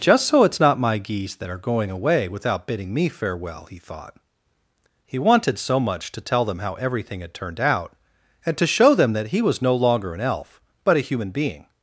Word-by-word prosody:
"Just 265 Hz, -, +6 dB
so 285 Hz, -2 st, +6 dB
it's -, -, +2 dB
not 145 Hz, -4 st, +5 dB
my 115 Hz, -3 st, +1 dB
geese 100 Hz, -2 st, -7 dB
that 95 Hz, -, -11 dB
are 90 Hz, -, -9 dB
going 110 Hz, 0 st, -2 dB
away 140 Hz, -, +1 dB
without 100 Hz, 0 st, -4 dB
bidding 100 Hz, -4 st, -6 dB
me 165 Hz, +10 st, +1 dB
farewell," 85 Hz, -, -7 dB
he 95 Hz, -, -17 dB
thought. 85 Hz, -, -15 dB, 0.9 s
He 130 Hz, -, -7 dB
wanted 230 Hz, -, +4 dB
so 130 Hz, 0 st, 0 dB
much 120 Hz, -, -4 dB
to -, -, -10 dB
tell 120 Hz, -2 st, 0 dB
them 100 Hz, -5 st, -5 dB
how 95 Hz, -1 st, -6 dB
everything 120 Hz, -6 st, -5 dB
had 85 Hz, -1 st, -13 dB
turned 90 Hz, -3 st, -10 dB
out, -, -, 0 dB, 0.5 s
and 165 Hz, -3 st, -2 dB
to 170 Hz, -, +2 dB
show 250 Hz, -, +6 dB
them 125 Hz, -, +4 dB
that 110 Hz, 0 st, -3 dB
he 200 Hz, -, -1 dB
was 210 Hz, -, 0 dB
no 125 Hz, -1 st, +3 dB
longer 120 Hz, -8 st, +1 dB
an -, -, -10 dB
elf -, -, -5 dB, 0.2 s
but -, -, +6 dB
a 150 Hz, -, +3 dB
human 120 Hz, -7 st, -5 dB
being. 145 Hz, +6 st, -5 dB
115 Hz, 220 wpm, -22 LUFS, 95-140 Hz, 0.9 s, Just